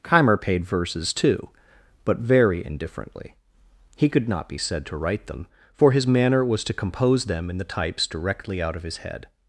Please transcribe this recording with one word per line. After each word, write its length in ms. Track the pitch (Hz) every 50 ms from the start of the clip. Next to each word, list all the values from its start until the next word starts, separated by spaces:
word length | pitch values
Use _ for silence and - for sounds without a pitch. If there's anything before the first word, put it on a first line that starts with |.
| -
Keimer 360 | - 170 170 151 113 107 98
paid 260 | - - 95 90 87
verses 480 | - 101 90 87 - - 85 80 85 -
too, 360 | - - 147 98 - - - _ _ _ _ _ _ _ _ _ _ _
but 140 | 107 101 95
very 460 | 117 113 131 127 120 104 87 87 -
indifferently. 720 | - 76 69 80 - - - 52 - _ - - - _ _ _ _ _ _ _ _ _ _ _ _ _
He 140 | - 151 147
could 180 | - 147 113
not 220 | 120 101 80 - -
be 80 | -
said 300 | - - - 90 76 71
to 100 | - 80
write 300 | 76 78 85 101 - -
them, 220 | - 69 65 90 _ _ _ _ _ _
for 160 | - 147 139
his 140 | 131 139 127
manner 360 | 127 127 123 123 127 135 131 127
was 200 | 123 113 104 -
to 80 | - 107
compose 520 | - 104 95 - - 127 127 131 127 113
them 240 | 107 87 82 85 87
in 80 | 87
the 60 | 90 82
types 420 | - - 104 82 85 - - -
directly 560 | - - 80 85 95 95 - - - 95 90
out 140 | 82 82 82
of 80 | 85 82
his 140 | 82 -
head. 300 | - - 87 - - - _ _ _ _